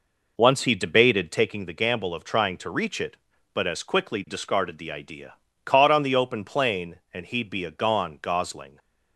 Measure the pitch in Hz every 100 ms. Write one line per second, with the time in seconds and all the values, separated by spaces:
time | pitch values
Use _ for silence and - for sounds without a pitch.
0 | _ _ _ - 120 135 - 101 95 107
1 | 123 101 82 - 110 104 87 82 113 120
2 | 95 82 - 113 101 87 85 113 220 -
3 | 73 - _ _ _ - 90 82 - 190
4 | 185 107 95 - - 104 87 80 82 73
5 | 71 73 67 - _ _ - 135 147 151
6 | 139 127 127 113 95 143 127 98 85 85
7 | _ 90 85 123 107 98 85 76 110 107
8 | 87 73 - 87 90 76 69 71 _ _
9 | _